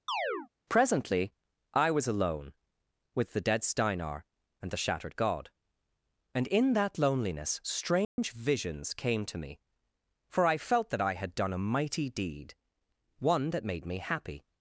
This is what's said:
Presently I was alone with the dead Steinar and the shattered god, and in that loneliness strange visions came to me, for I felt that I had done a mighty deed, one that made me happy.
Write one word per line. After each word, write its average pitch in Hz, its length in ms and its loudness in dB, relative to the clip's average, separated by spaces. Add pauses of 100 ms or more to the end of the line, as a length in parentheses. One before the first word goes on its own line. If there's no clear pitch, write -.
(680)
Presently 139 640 2 (400)
I 156 180 4
was 143 160 2
alone 85 460 0 (640)
with 120 180 0
the 107 80 0
dead 110 240 2
Steinar 87 600 -2 (360)
and 92 100 -6
the - 60 -4
shattered 82 400 -4
god, 92 320 0 (840)
and 127 140 2
in 240 260 4
that 202 240 0
loneliness 117 640 0
strange - 680 -2
visions 113 640 -2
came 113 340 0
to - 100 -8
me, 76 220 -8 (680)
for 180 180 2
I 160 120 4
felt 240 320 0
that 101 120 -2
I 95 120 2
had 90 220 -6
done 95 180 0
a 92 100 0
mighty 139 460 0
deed, 80 460 -6 (640)
one 147 320 2
that 165 120 -2
made 87 220 -4
me 90 140 -4
happy. 87 440 -8 (180)